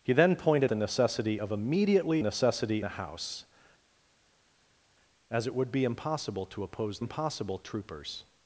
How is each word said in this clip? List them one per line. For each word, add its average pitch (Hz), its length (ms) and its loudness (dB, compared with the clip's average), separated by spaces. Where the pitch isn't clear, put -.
He 127 100 0
then 170 220 6
pointed 147 360 4
the 110 60 2
necessity 107 640 0
of 104 120 -4
immediately 160 720 2
necessity 110 680 2
the 101 80 -4
house, - 560 -10
as 117 180 0
it 117 80 -6
would 127 160 0
be 131 140 2
impossible 117 640 -4
to 101 160 -8
oppose 104 360 -6
impossible 113 640 -6
troopers. - 640 -10